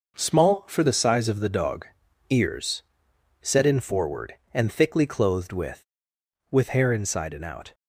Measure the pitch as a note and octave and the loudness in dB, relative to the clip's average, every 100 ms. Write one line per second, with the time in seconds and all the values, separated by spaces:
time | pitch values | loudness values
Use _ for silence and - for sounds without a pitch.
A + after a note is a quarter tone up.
0 | _ - - D#3+ F3 G3+ - - D3+ - | _ -8 0 4 4 2 -2 0 0 2
1 | B2 A#2 A2+ G#2 G#2 G2 D2+ - - _ | 2 2 0 -2 -2 -2 -2 -6 -14 _
2 | _ _ _ C3 F#2 B1 - - _ _ | _ _ _ 0 0 -2 -8 -8 _ _
3 | _ _ _ _ - C#3 C#3+ C3+ - G2 | _ _ _ _ 0 4 4 2 0 -2
4 | D#2 D2 A1+ - _ C3 A2 - D#3 D#3+ | -2 -6 -10 -14 _ -2 -2 2 2 2
5 | D3 - G2+ F#2 F2+ F#2 D2 - _ _ | 0 2 2 0 -4 -6 -6 -10 _ _
6 | _ _ _ _ _ C3+ B2 B2+ B2+ A2+ | _ _ _ _ _ 0 2 0 2 0
7 | G2 F2+ D#2 D2 E2 B1+ - _ | -2 -4 -6 -8 -10 -12 -16 _